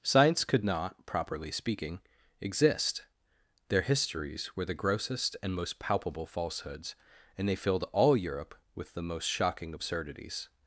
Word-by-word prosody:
Science 150 +5 +8
could 125 -6 +2
not, 100 -2 -2
properly - - -4
speaking, 90 -6 -3 0.4
exist. 145 +10 +3 0.6
Their 95 -2 +4
histories 125 - 0
were - - -2
the - - -3
grossest 105 +6 0
and 95 -2 -3
most 90 -1 -4
palpable 80 +1 -2
falsehoods, 85 +1 -6 0.4
and 95 +1 -1
they 95 - +2
filled 95 -2 0
all 145 - +7
Europe 90 -7 -4 0.2
with - - -10
the 85 - -6
most 85 -1 -4
shocking 85 -3 0
absurdities. 80 - -6
95 Hz, 140 wpm, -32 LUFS, 85-125 Hz, 0.6 s, Science